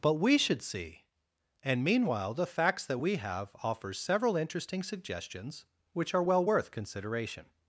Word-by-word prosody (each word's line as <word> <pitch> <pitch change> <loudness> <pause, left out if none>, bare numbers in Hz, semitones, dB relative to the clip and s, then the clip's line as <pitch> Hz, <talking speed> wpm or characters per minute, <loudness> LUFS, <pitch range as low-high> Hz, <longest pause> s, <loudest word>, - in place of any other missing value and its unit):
But 150 0 +5
we 230 - +6
should 180 - +3
see, 85 -5 -8 0.6
and 130 -2 +1
meanwhile 230 - +2
the 180 0 -1
facts 175 +1 +2
that 130 - -1
we 180 +11 0
have 100 - -6
offer 115 -3 -4
several 205 - +2
interesting 175 +3 -3
suggestions 185 - -8 0.3
which 170 +2 -2
are 180 - +5
well 180 0 +4
worth 215 +3 +2
consideration." 110 +1 -6
165 Hz, 155 wpm, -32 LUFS, 115-185 Hz, 0.6 s, we